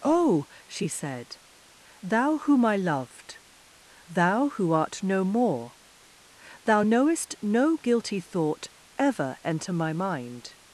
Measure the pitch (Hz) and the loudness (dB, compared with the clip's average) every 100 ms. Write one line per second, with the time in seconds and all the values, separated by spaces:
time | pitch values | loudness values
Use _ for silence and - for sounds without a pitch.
0 | - 339 330 170 139 - - - - - | 4 4 4 2 -2 -16 -16 -6 -6 -4
1 | 151 127 120 - - - - - - - | -8 -10 -12 -20 -20 -20 -20 -20 -20 -14
2 | 185 220 277 311 - 277 233 202 180 139 | -2 0 2 0 2 4 4 2 0 -2
3 | 123 - - - - - - - - - | -4 -14 -20 -20 -20 -20 -20 -20 -20 -20
4 | - 175 175 214 285 - 175 160 156 - | -6 0 2 2 0 0 0 2 0 -4
5 | 190 190 190 226 240 127 117 - - - | -2 0 0 0 0 0 -6 -18 -20 -20
6 | - - - - - - - 214 214 233 | -20 -20 -20 -20 -20 -6 2 2 4 4
7 | 285 330 - - 208 226 294 330 240 233 | 4 0 -4 -6 -2 2 2 0 0 0
8 | - 196 - 190 156 - - - - - | 0 -8 -4 -2 -2 -4 -10 -20 -14 -2
9 | 277 226 135 - 165 160 - 175 160 160 | 0 0 -6 -4 -4 -4 -4 -4 -2 -2
10 | 190 151 120 120 - - - | -4 -6 -8 -14 -18 -20 -20